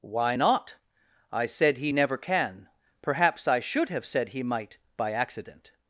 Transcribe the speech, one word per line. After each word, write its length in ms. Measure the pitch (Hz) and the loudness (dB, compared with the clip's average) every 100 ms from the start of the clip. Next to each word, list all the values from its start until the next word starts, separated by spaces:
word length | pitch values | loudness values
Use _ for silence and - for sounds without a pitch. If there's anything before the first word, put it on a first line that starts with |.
"Why 340 | 104 110 120 | -4 0 0
not?" 420 | 123 151 - - - _ _ _ _ _ | 4 4 2 -2 -20 _ _ _ _ _
"I 140 | 113 | -4
said 320 | 120 - 151 127 | -2 2 2 2
he 160 | 147 | 0
never 240 | 143 139 131 | 2 2 0
can. 520 | - 185 123 95 - _ _ _ | -2 0 0 -6 -20 _ _ _
Perhaps 460 | - 139 170 - - | -4 2 2 2 0
I 120 | 123 | 2
should 300 | - 294 330 | 2 -2 0
have 160 | 156 - | -4 -2
said 240 | 135 113 | -2 -2
he 120 | 104 | -4
might 360 | 123 120 104 - _ - | -4 -4 -6 -18 _ -6
by 140 | 107 | -4
accident. 600 | 110 127 - 92 76 - _ | -2 -4 -6 -10 -18 -20 _